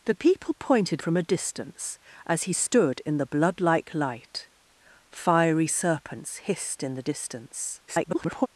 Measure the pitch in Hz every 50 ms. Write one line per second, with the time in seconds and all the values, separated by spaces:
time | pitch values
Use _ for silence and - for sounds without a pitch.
0 | _ - 208 _ - 330 381 - - - 311 _ - - 269 226 190 - 170 139
1 | - 170 165 180 170 - 196 170 - - - - 113 - - - - - - _
2 | _ - - - - - 170 160 - 190 165 - - - - 247 185 139 127 -
3 | - 156 151 143 139 - - 147 160 180 180 - 185 170 165 156 - - - 156
4 | 147 135 120 110 - _ - - - _ _ _ _ _ _ _ _ - - -
5 | _ _ - - - 180 170 165 165 165 156 160 160 156 - - - 175 160 139
6 | _ - 131 113 - - - - - - 185 - - - - - 151 135 131 131
7 | 131 151 147 - - - - 117 113 - - - - - - - _ - - 170
8 | - 160 - - - 160 - - 262 - _